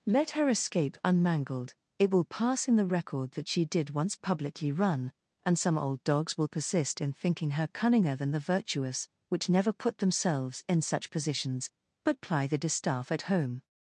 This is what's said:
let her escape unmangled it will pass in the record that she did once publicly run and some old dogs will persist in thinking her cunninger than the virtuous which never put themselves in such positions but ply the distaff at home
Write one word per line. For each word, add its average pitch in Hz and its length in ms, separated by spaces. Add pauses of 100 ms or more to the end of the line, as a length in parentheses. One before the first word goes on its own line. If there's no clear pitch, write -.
let 262 240
her 294 180
escape 175 560
unmangled 160 680 (240)
it 196 100
will 185 140
pass 247 440
in 240 80
the 208 120
record 151 460
that 151 140
she 170 180
did 156 260
once 147 240
publicly 147 560
run 143 420 (320)
and 180 140
some 165 180
old 135 260
dogs 151 320
will 156 120
persist - 540
in 143 120
thinking 160 380
her 156 160
cunninger 214 480
than 139 180
the 151 80
virtuous 143 720 (180)
which - 220
never 190 240
put - 240
themselves 143 720
in 170 100
such - 300
positions 139 600 (320)
but - 200
ply 139 260
the 147 100
distaff 143 540
at 156 120
home 135 380 (220)